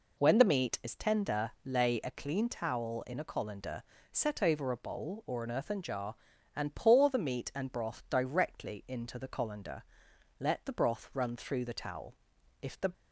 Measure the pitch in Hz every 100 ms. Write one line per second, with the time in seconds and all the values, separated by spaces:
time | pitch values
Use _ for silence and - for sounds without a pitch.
0 | _ _ 143 214 220 135 131 - - -
1 | 214 214 196 107 110 - 135 127 123 120
2 | 127 - 143 175 233 - 165 123 113 113
3 | - 123 156 143 107 98 90 78 - -
4 | - - 302 - 185 151 131 123 - 92
5 | 127 208 - 123 117 120 - 208 147 101
6 | 101 - _ _ _ - 147 - 226 247
7 | 285 254 147 123 - - 131 123 113 -
8 | - 135 127 156 175 - 104 104 - 127
9 | 117 123 131 - 113 104 87 67 - -
10 | - - _ _ 143 165 - - 135 117
11 | - 135 123 120 - 127 120 - 95 85
12 | - - _ _ _ _ 135 - 190 -
13 | _